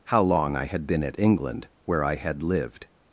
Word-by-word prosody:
how 115 Hz, -2 st, +4 dB
long 75 Hz, -6 st, +2 dB
I 70 Hz, 0 st, -2 dB
had 80 Hz, -2 st, -5 dB
been 80 Hz, -3 st, +1 dB
at 70 Hz, +5 st, -6 dB
England? 100 Hz, -11 st, +2 dB, 0.2 s
where -, -, +1 dB
I -, -, 0 dB
had 75 Hz, -2 st, -5 dB
lived? 90 Hz, +3 st, -3 dB
80 Hz, 210 wpm, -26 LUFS, 70-95 Hz, 0.2 s, how